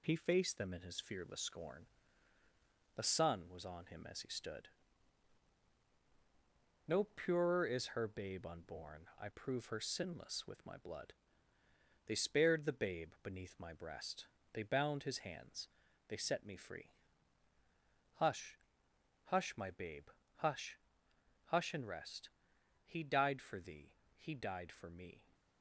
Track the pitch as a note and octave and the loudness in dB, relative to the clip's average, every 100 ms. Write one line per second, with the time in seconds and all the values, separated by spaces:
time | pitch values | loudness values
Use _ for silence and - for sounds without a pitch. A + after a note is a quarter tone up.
0 | - D#3+ - F3+ F#3 - G2 F2+ F2+ - | 2 2 6 6 4 0 -2 -2 -6 -8
1 | - F#2+ F2 G2 - - D#2+ C2+ - _ | -6 -6 -6 -6 -6 -6 -10 -10 -16 _
2 | _ _ _ _ _ _ _ _ _ - | _ _ _ _ _ _ _ _ _ 0
3 | - - D#3+ G#2+ E2 F2+ F#2+ F2 E2 D#2+ | 2 6 6 6 -2 -10 -8 -8 -10 -10
4 | - - - - - D#2 - _ _ _ | -8 -8 -6 -6 -6 -8 -12 _ _ _
5 | _ _ _ _ _ _ _ _ _ _ | _ _ _ _ _ _ _ _ _ _
6 | _ - _ _ _ _ _ _ - F3 | _ -20 _ _ _ _ _ _ 4 4
7 | G3+ - - F3 F3 F3+ C#3+ B2 - - | 4 -2 2 6 6 6 4 2 2 0
8 | A2 A2 G2 F#2+ E2+ E2+ F2 - D#2 D2+ | 0 0 -4 -4 -6 -10 -8 -10 -8 -12
9 | E2 - G#2 - - B2+ - A2 - - | -16 -10 -10 -6 -2 -2 -2 -4 -2 -2
10 | F#3 E3+ - - - - - F2+ - D#2 | -2 -4 -6 -6 -6 -12 -12 -12 -8 -8
11 | - - _ _ _ _ _ _ _ _ | -10 -18 _ _ _ _ _ _ _ _
12 | - G#2+ - D3 D#3+ D#3+ D3+ B2 G#2 F2 | -2 0 4 8 8 6 2 2 0 0
13 | D#2+ - G#2+ F#2 F#2 - E2+ D2+ E2 C2+ | -6 -8 -8 -6 -8 -10 -10 -8 -8 -6
14 | - - - _ _ A2+ G#2 C3+ D3 C#3+ | -8 -8 -12 _ _ -6 2 4 4 0
15 | C3+ - G2 D#2 B1 - - _ _ _ | -2 -4 -6 -10 -10 -10 -10 _ _ _
16 | _ G#2 - C#3+ G#2 F#2 - E2+ - _ | _ -4 0 -2 -2 -12 -10 -12 -14 _
17 | _ _ _ _ _ _ _ _ _ _ | _ _ _ _ _ _ _ _ _ _
18 | _ - D#3+ - - - _ _ _ _ | _ 2 2 2 -10 -18 _ _ _ _
19 | _ _ - F#3 - - F#2+ F2 F2 D2 | _ _ 0 0 0 -6 -8 -6 -8 -8
20 | - - _ - D#3 C#3 - - _ _ | -14 -20 _ 0 0 0 -8 -12 _ _
21 | _ _ _ _ - F3 - D#3+ A2 E2 | _ _ _ _ 2 2 2 -4 -4 -6
22 | - - - _ _ _ _ _ - E3+ | -8 -12 -14 _ _ _ _ _ -8 -6
23 | D3 C#3 C#3 C3+ - G2 E2+ D2+ D2 _ | 2 4 4 2 -4 -8 -8 -12 -14 _
24 | _ _ - C#3+ A2 F#2 F2 - E2+ E2+ | _ _ -8 -4 -2 -4 -8 -12 -12 -12
25 | F2+ - _ _ _ _ | -12 -14 _ _ _ _